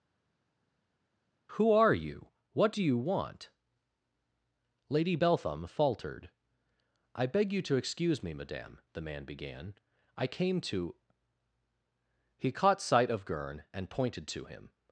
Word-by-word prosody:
"Who 215 +1 +5
are 220 +1 +8
you? 75 -3 -5 0.2
What 210 - +4
do 210 -3 -1
you 135 -7 +3
want?" 120 - -3 1.4
Lady 165 +5 +2
Beltham 160 - +1
faltered. 130 - -2 0.8
"I 125 +2 0
beg 200 +9 +1
you 195 -2 0
to 140 - +1
excuse 165 +5 0
me, 85 -4 -7
madame," 70 -1 -11
the - - -9
man 75 -3 -9
began, 70 +6 -11 0.4
"I 130 - -1
came 180 +6 -1
to" 90 - -4 1.4
He 130 - -2
caught 195 +6 +4
sight 125 -11 +4
of 110 -4 -2
Gurn 75 -1 -7
and 95 -2 -8
pointed 115 - -3
to - - -6
him. - - -18
125 Hz, 130 wpm, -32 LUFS, -, 1.4 s, are